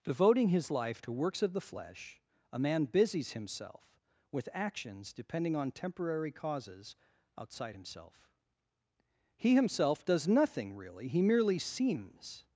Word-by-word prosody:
Devoting 215 - +5
his 175 -5 +1
life 115 0 -3
to 120 - -9
works 155 - -2
of 205 -3 +2
the 195 +1 -3
flesh, - - -14 0.3
a 120 - -6
man 150 +3 +2
busies 180 - +2
himself 105 -4 -11 0.3
with 135 -3 -5
actions 120 - -6
depending 165 +6 -3
on 140 -3 -2
temporary 165 -1 -4
causes 125 - -8 0.4
outside 110 -3 -10
himself. 90 -9 -16 1.1
He 245 +3 +5
himself 195 - +3
does 175 -4 +2
nothing 210 - +3
really, 95 +6 -12
he 175 +6 +2
merely 210 -3 +4
seems 95 - -4
155 Hz, 135 wpm, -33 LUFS, 115-190 Hz, 1.1 s, Devoting